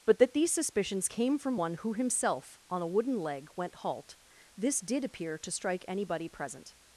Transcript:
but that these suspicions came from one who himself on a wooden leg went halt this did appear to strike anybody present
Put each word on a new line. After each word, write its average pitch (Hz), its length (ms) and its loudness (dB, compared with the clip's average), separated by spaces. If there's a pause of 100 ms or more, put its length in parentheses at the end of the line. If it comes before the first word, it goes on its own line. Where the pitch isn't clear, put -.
but 214 140 8
that 262 140 10
these 311 180 4
suspicions 196 560 0
came 254 320 2
from 262 200 -2
one 170 200 0
who 214 180 -4
himself 226 680 -2 (100)
on 180 120 -2
a 170 60 -2
wooden 226 320 2
leg 151 360 -6
went 180 200 -6
halt 160 400 -6 (400)
this 254 240 0
did 240 240 -2
appear 160 340 -6
to - 140 -10
strike 185 360 -2
anybody 180 400 -4
present 131 460 -10 (220)